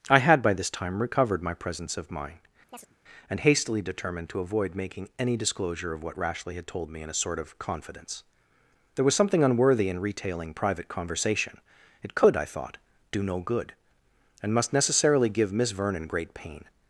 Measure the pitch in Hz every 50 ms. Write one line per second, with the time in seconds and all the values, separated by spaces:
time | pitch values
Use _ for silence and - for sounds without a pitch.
0 | - - 135 135 123 160 160 139 113 110 98 87 90 - - - 95 90 90 101
1 | 117 120 - - 131 110 98 82 87 85 85 _ - 92 82 - 85 80 - -
2 | 85 - 92 78 73 73 85 80 _ _ _ _ _ _ - - - _ _ _
3 | _ - - - - _ 101 95 - 151 147 - - - 110 107 92 90 92 -
4 | - 92 87 87 85 - - 98 90 87 104 110 98 90 82 98 95 92 - -
5 | 92 - _ - 127 123 120 113 113 - - - 98 87 85 82 90 85 80 78
6 | 80 82 78 92 87 82 85 - - 90 82 87 85 - - 92 82 76 80 80
7 | 78 78 80 - - 90 85 80 78 - - _ - - 87 80 - - 71 78
8 | 80 - - - _ _ _ _ _ _ _ _ _ _ _ _ _ _ _ -
9 | 131 139 - - 202 196 - 170 147 131 120 117 127 135 135 110 101 95 90 90
10 | 95 104 101 - - 98 87 85 82 80 78 - - 101 92 82 85 _ - 95
11 | 87 85 85 - - 110 107 - - - - - _ _ _ _ _ _ _ _
12 | - 202 _ - - 214 139 82 76 - - 71 64 64 - - _ _ _ _
13 | _ _ - 104 98 95 90 92 87 107 120 113 71 - - _ _ _ _ _
14 | _ _ _ _ _ _ _ _ - 104 110 117 113 - - 139 139 - - -
15 | - 151 147 135 123 110 98 110 110 95 98 110 123 110 98 95 98 101 95 82
16 | 80 76 - 85 82 73 _ - - 82 76 73 - - _ _ _